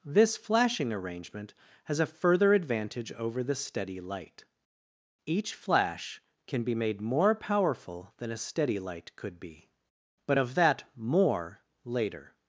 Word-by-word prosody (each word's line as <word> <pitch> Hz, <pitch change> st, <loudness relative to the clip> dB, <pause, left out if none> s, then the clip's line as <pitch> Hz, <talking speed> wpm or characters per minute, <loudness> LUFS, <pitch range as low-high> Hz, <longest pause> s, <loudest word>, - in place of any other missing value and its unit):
This 215 Hz, +9 st, +5 dB
flashing 230 Hz, -, +2 dB
arrangement 95 Hz, +1 st, -8 dB, 0.3 s
has 150 Hz, 0 st, -3 dB
a 160 Hz, -, +3 dB
further 180 Hz, +5 st, +5 dB
advantage 120 Hz, -, -2 dB
over 115 Hz, +2 st, -3 dB
the 140 Hz, +3 st, -1 dB
steady 95 Hz, -9 st, -5 dB
light. 95 Hz, +1 st, -10 dB, 0.8 s
Each 200 Hz, +7 st, -1 dB
flash -, -, 0 dB, 0.3 s
can 130 Hz, -5 st, -2 dB
be 120 Hz, 0 st, -1 dB
made 110 Hz, -2 st, -1 dB
more 150 Hz, -, +3 dB
powerful 145 Hz, -, -2 dB
than 120 Hz, -1 st, -6 dB
a 115 Hz, -, -6 dB
steady 115 Hz, 0 st, -1 dB
light 90 Hz, -3 st, -10 dB
could 90 Hz, -4 st, -10 dB
be. 80 Hz, -4 st, -16 dB, 0.6 s
But 140 Hz, -1 st, +3 dB
of 130 Hz, -1 st, +1 dB
that 165 Hz, -5 st, +5 dB
more 115 Hz, -, +1 dB, 0.2 s
later. 120 Hz, -4 st, -4 dB
120 Hz, 140 wpm, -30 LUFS, 100-165 Hz, 0.8 s, This